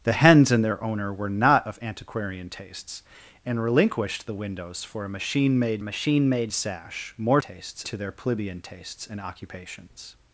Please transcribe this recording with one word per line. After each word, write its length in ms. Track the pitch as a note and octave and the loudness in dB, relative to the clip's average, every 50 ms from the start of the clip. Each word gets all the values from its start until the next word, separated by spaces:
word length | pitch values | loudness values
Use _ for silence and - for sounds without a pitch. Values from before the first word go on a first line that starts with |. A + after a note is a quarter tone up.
| _ | _
The 100 | A#2 A2 | 0 2
hens 380 | - D3 E3 E3 D3 C#3 - | 8 8 10 10 10 10 8
and 120 | B2 A2+ A2 | 6 4 4
their 200 | A2 G#2+ - A2+ | 2 -2 -2 -4
owner 300 | A2 A2 G#2 G2+ G2+ G2+ | -4 -2 -2 -4 -4 -4
were 160 | F#2+ G#2 G2 | -4 -4 -4
not 360 | G2+ G2+ A#2+ C#3 D3 B2 - | 0 4 6 6 6 6 2
of 100 | A2 G2+ - | -2 -10 -8
antiquarian 680 | A#2+ A2+ G2+ - - - - A2+ G#2 G2 F#2 F#2 F2+ F2 | -10 -10 -10 -10 -14 -8 -8 -6 -6 -6 -8 -10 -12 -12
tastes, 540 | - - G2 F#2 F#2+ - - - - - _ _ - - - - - _ _ | -14 -14 -16 -16 -16 -16 -16 -14 -16 -16 _ _ -20 -20 -20 -20 -20 _ _
and 160 | B2 A#2+ A#2 | -4 -4 -2
relinquished 640 | A2+ A#2 A#2+ C#3+ F#3+ A3 - - G#2 G2 - - - | 0 2 4 4 4 4 0 -2 -4 -4 -6 -8 -8
the 80 | - G#2+ | -10 -8
windows 500 | G2 G#2 G2+ F#2+ F2+ F2 F2 F2 - - | -8 -8 -8 -8 -8 -10 -10 -10 -12 -14
for 220 | - - A2 G2+ | -10 -10 -10 -8
a 40 | G2 | -8
machine 500 | G2 G2 - - - C#3+ C#3 C3+ C3 B2+ | -8 -8 -8 -2 0 2 2 4 4 2
made 240 | A#2+ A2+ A2 G#2 | 2 0 -2 -4
machine 480 | G#2 G#2 G2+ - - D3+ D3 D3 C#3+ C3+ | -6 -8 -8 -4 -2 0 2 2 4 2
made 220 | B2+ A#2+ A#2 A2 | 2 0 -2 -4
sash 640 | - - - G#2+ F#2 E2+ D#2+ E2 - - - - - | -4 -6 -4 -6 -8 -8 -12 -14 -14 -14 -14 -14 -10
more 240 | - A2 A2+ C3+ | -4 2 4 4
tastes 480 | D3 - - F#2+ F2+ - - - - - | 4 4 0 -14 -16 -16 -16 -14 -12 -10
to 120 | - - | -10 -8
their 140 | G2 G2+ G2 | -6 -6 -8
plebeian 480 | - - - B2+ A#2+ G#2+ G#2 G2 F2+ F2+ | -8 -6 -4 -2 -2 -2 -4 -6 -8 -10
tastes 480 | - - G2 F2+ F2+ - - - - - | -12 -14 -18 -16 -16 -16 -14 -14 -14 -12
and 100 | G#2+ G#2 | -10 -10
occupations. 960 | G2 F2+ F2+ - - - - F#2 F2+ - - - F2+ E2+ - - - - - _ _ _ | -10 -10 -12 -12 -14 -14 -14 -16 -14 -16 -16 -18 -18 -20 -20 -20 -20 -20 -20 _ _ _